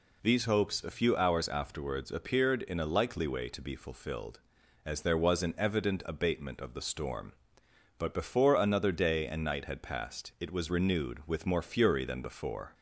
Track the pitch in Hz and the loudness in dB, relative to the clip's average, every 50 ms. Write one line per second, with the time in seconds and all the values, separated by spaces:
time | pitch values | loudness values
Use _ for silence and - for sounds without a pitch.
0 | _ _ _ _ - 110 120 123 117 117 107 104 101 - - - - - - - | _ _ _ _ 2 2 2 4 4 4 4 4 4 2 0 -8 -8 -8 -2 2
1 | 117 120 107 - 92 90 85 85 80 - - 73 73 - - 80 69 69 67 67 | 2 4 4 4 4 4 4 2 0 0 -2 -4 -4 -4 -8 -8 -4 -4 -4 -4
2 | 67 - - - - - 120 131 131 131 131 120 - - 90 85 80 76 80 101 | -4 -4 -6 -6 -4 -2 0 2 2 2 0 -2 -2 -4 -2 -2 -2 2 2 2
3 | 120 123 - 80 82 71 64 64 62 60 - - 67 - 67 - - - 64 - | 0 0 -2 -4 -2 -2 -2 -4 -6 -6 -8 -8 -8 -8 -8 -8 -10 -14 -14 -10
4 | - 76 65 57 53 55 - - _ _ _ _ _ _ _ _ _ 76 76 73 | -8 -6 -6 -6 -8 -10 -14 -16 _ _ _ _ _ _ _ _ _ -6 -6 -2
5 | - 87 82 80 82 87 87 85 90 85 - - 104 107 104 107 92 101 95 87 | 2 2 2 4 4 4 4 4 0 -4 -2 -2 -2 0 0 0 0 0 -2 -2
6 | - - 80 76 87 85 73 69 71 67 64 - 69 62 62 - - - - - | -6 -8 -4 0 0 0 0 -2 -6 -10 -10 -10 -12 -10 -10 -8 -8 -6 -6 -4
7 | 76 67 60 53 50 50 - _ _ _ _ - _ _ _ _ _ _ _ _ | -4 -4 -4 -6 -8 -12 -18 _ _ _ _ -20 _ _ _ _ _ _ _ _
8 | 85 82 - 90 82 - - 123 131 143 143 87 101 101 101 101 95 101 87 80 | -4 -2 -2 -4 -6 0 2 4 6 6 6 6 4 2 2 2 2 0 2 4
9 | 92 82 80 80 78 58 76 80 78 78 71 71 - - 69 71 - - 73 58 | 2 4 4 2 0 -2 -4 -2 -2 -2 -2 -4 -4 -6 -8 -8 -6 -6 -6 -6
10 | 57 57 - - - - _ _ 87 80 87 90 82 78 87 87 92 95 92 82 | -6 -6 -10 -12 -14 -14 _ _ -8 -4 -2 -4 -2 0 2 2 4 4 2 2
11 | 71 62 57 62 71 80 80 76 - 90 90 85 - - - 117 117 101 76 67 | 0 -2 -6 -10 -4 -2 -2 -2 0 0 0 0 0 -2 2 4 6 6 6 2
12 | 65 62 64 64 62 62 - - - 65 55 50 50 - - _ | 0 -4 -6 -6 -6 -10 -8 -6 -6 -6 -6 -6 -10 -12 -16 _